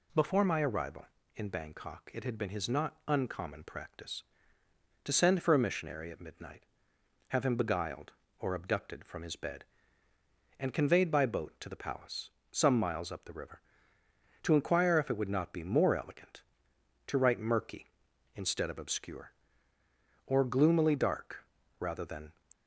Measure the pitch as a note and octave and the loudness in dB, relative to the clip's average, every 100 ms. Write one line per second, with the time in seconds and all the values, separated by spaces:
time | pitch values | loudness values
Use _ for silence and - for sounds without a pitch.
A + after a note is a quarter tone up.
0 | _ D#3 D3+ F#3+ G3 D#3+ D3 G2+ C#2 D#2 | _ 0 2 2 2 2 0 0 -4 -8
1 | - _ _ - G#2 F2 D#2 D2+ D#2+ D#2+ | -16 _ _ -8 -6 -4 -8 -10 -12 -12
2 | - A#2 B2 A2+ G2 G#2 A2 C3 D#3 - | -12 -8 -8 -6 -6 -4 -2 -2 -2 -8
3 | - C#3+ B2+ - D#2+ D2+ D#2+ - D2 - | -2 0 0 -4 -8 -10 -12 -12 -12 -16
4 | - - _ _ _ _ _ _ _ _ | -12 -12 _ _ _ _ _ _ _ _
5 | - C3+ F3 F#3 - D3 G#2 - D#2 D#2 | -2 4 4 4 4 4 4 -2 -8 -10
6 | E2 D#2 E2+ - D#2+ - _ _ _ _ | -10 -10 -14 -14 -16 -16 _ _ _ _
7 | _ _ _ C3 B2+ A#2+ A2+ F#2 E2 C#2 | _ _ _ 0 2 0 2 2 0 -6
8 | - _ _ _ G2 F2+ F2+ G#2 - C#2+ | -14 _ _ _ -4 -4 0 -2 -2 -14
9 | - E2+ E2 - D2 C#2 - _ _ _ | -10 -10 -8 -6 -8 -8 -18 _ _ _
10 | _ _ _ _ _ - C3+ C3+ C#3+ F3 | _ _ _ _ _ -8 -4 0 4 4
11 | F3 D3+ C3 G2 D2+ _ - - - - | 4 4 2 0 -4 _ -12 -8 -8 -8
12 | - - - _ _ - D3+ B2 F#2 D#2+ | -10 -14 -14 _ _ 2 4 4 2 -2
13 | F2+ F2 - D#2 C#2 - _ _ _ _ | -6 -10 -12 -12 -12 -16 _ _ _ _
14 | _ _ _ _ - D3+ - E3+ F3+ E3 | _ _ _ _ 4 4 4 2 4 2
15 | C#3 G#2 G2 G2 F2 F2 E2 B2 F3+ E2+ | 0 -2 0 -2 -2 -6 0 4 4 2
16 | A#1+ - - - _ _ _ _ _ _ | -2 -16 -20 -20 _ _ _ _ _ _
17 | - C3+ B2+ A2 A2 A2+ - - - _ | -4 2 4 2 0 0 -2 -16 -16 _
18 | _ _ _ - F#2 - E2 D#2+ D2 - | _ _ _ -6 -4 -2 -4 -4 -6 -8
19 | - C#2+ - _ _ _ _ _ _ _ | -6 -12 -14 _ _ _ _ _ _ _
20 | _ _ - C3+ B2+ B2+ D#3 E3+ D#3 C#3+ | _ _ 0 2 2 6 6 6 4 4
21 | G#2+ D#2+ - - _ _ _ _ F2 E2+ | 2 0 -8 -16 _ _ _ _ -6 -4
22 | E2+ D#2 D2+ _ _ - | -6 -8 -12 _ _ -20